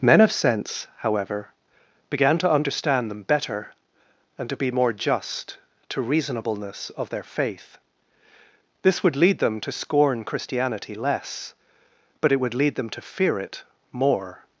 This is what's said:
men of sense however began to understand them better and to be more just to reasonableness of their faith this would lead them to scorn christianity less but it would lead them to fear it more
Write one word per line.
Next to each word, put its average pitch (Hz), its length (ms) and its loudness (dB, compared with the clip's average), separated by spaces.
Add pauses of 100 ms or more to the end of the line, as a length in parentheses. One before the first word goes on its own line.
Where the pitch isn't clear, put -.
men 127 160 8
of 214 120 8
sense - 560 -2 (140)
however 104 480 -2 (600)
began 143 300 2
to 175 120 2
understand 139 600 0
them 104 100 -10
better 110 460 -2 (720)
and 123 120 -6
to 139 60 -4
be 131 160 -2
more 123 220 2
just - 640 -4 (320)
to - 120 -4
reasonableness 113 960 -4
of 123 140 -4
their 104 120 -6
faith - 540 -6 (1040)
this - 220 2
would 156 120 4
lead 175 220 4
them 110 220 0
to 135 120 -8
scorn 139 520 0
christianity 123 720 -4
less 117 580 -6 (680)
but - 120 4
it 135 80 4
would 120 160 -2
lead 139 200 2
them 117 140 -4
to - 120 -12
fear 170 360 0
it - 240 -8 (320)
more 113 460 0 (200)